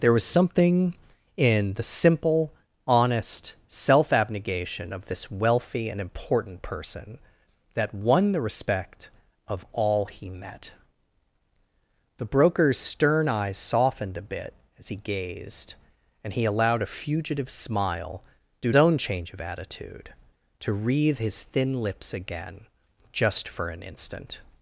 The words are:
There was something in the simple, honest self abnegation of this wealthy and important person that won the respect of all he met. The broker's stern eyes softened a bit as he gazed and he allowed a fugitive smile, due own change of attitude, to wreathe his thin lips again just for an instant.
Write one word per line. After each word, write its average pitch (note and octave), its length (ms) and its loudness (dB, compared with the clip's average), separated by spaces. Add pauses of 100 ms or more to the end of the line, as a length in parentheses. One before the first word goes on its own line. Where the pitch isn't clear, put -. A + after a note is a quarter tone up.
There A#2+ 120 6
was A#2 100 4
something F3 720 4 (420)
in G#2+ 360 2
the G#2+ 100 -2
simple, D#3+ 680 4 (340)
honest A#2+ 640 2 (140)
self - 440 4
abnegation G2+ 800 -2
of G2 140 -10
this - 260 -4
wealthy A2+ 580 0
and G2+ 120 -6
important F#2+ 640 -4
person - 560 -10 (560)
that G#2+ 180 -2
won B2+ 380 4
the F3+ 100 0
respect - 680 -4 (360)
of G2 240 -6
all G#2 340 0
he - 240 -14
met. F#2 420 -14 (1500)
The A#2+ 80 -6
broker's D3 540 4
stern D#3 500 2
eyes G2+ 280 -2
softened A2+ 600 0
a G2 60 -10
bit F#2 320 -10 (220)
as - 120 -10
he G2 80 -6
gazed - 760 -6 (480)
and G#2 100 -8
he A#2+ 120 -2
allowed A2+ 380 2
a F#2+ 60 -4
fugitive D3 640 -4
smile, F2 720 -4 (380)
due A#2 160 0
own D#3 240 6
change F2+ 340 -4
of - 80 -12
attitude, - 680 -12 (480)
to - 120 -2
wreathe C3+ 460 2
his A2 240 0
thin C3 400 -2
lips - 320 -4
again F#2 480 -10 (500)
just - 360 0
for E2+ 220 -6
an E2+ 120 -10
instant. - 600 -8 (200)